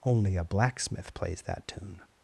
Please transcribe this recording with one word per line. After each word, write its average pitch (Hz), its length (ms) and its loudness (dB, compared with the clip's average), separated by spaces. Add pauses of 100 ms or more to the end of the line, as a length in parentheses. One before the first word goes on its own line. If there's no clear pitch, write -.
"Only 107 320 4
a 87 80 0
blacksmith - 720 0
plays - 280 -6
that - 260 -8
tune!" 92 340 -12 (220)